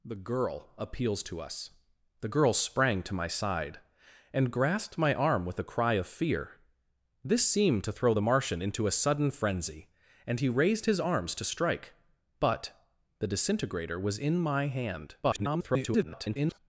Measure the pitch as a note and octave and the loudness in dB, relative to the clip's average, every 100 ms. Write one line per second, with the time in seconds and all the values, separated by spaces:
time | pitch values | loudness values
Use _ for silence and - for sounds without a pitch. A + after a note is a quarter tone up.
0 | A2+ G#2 F#2 B2+ A2 D2 - - G#2 - | -10 -10 -4 0 0 -2 -12 -10 -8 -2
1 | A#2+ G2+ - E2 D2 - - - _ _ | 0 0 -4 -8 -8 -10 -10 -16 _ _
2 | _ _ A2 C3+ C#3 G#2 - - C3 F#2+ | _ _ -2 4 4 4 2 2 2 2
3 | - F#2+ E2+ - G#2 F2 D2+ - _ _ | -2 -4 -2 -2 -2 -2 -4 -10 _ _
4 | - - _ C3 B2+ A#2+ C#3 G#3 - - | -20 -20 _ 0 0 2 0 0 -4 0
5 | D#3 B2 D3+ A#2 F2+ F2+ F#2 - A#2 G#2+ | 0 2 2 2 0 -4 -4 0 2 2
6 | F2 - D#3+ E2 - - _ _ _ _ | 0 -4 0 0 -4 -16 _ _ _ _
7 | _ _ C3 A#3 - G3+ G3+ A2 G2 - | _ _ -2 2 4 4 4 4 0 2
8 | B2 G#2+ G#2+ C3 - E2 G2 - G#2 - | 2 4 4 2 2 -2 -2 0 0 2
9 | C#3+ C#3+ D3 - G#2+ F#2 D#2+ D#2 - _ | 0 2 0 0 0 0 -4 -10 -20 _
10 | _ _ - A#2+ B2+ A#2+ E3+ A3 - F#3+ | _ _ -4 0 2 4 2 2 0 0
11 | D#3+ D3 F2 - - - E3+ G2 - _ | 0 0 -2 -4 -6 -2 -2 -2 -6 _
12 | _ _ _ _ C3+ A2+ - - _ _ | _ _ _ _ 0 0 -6 -16 _ _
13 | _ _ G2+ G2+ - G#3+ G#2+ F2+ E2 F2 | _ _ -4 0 0 -2 -2 -4 -4 -2
14 | G2+ G#2 C#3+ F3 D#3+ C#3 C#3+ C3 A#2+ E2 | -2 -2 0 0 0 0 -2 -4 -4 -6
15 | D2 - C#3 A2+ G#2+ D#3 - C3 C3 A3+ | -10 -4 -2 0 -2 -2 0 -2 2 0
16 | - - - A2 D3+ - | 0 -6 -6 0 -2 -2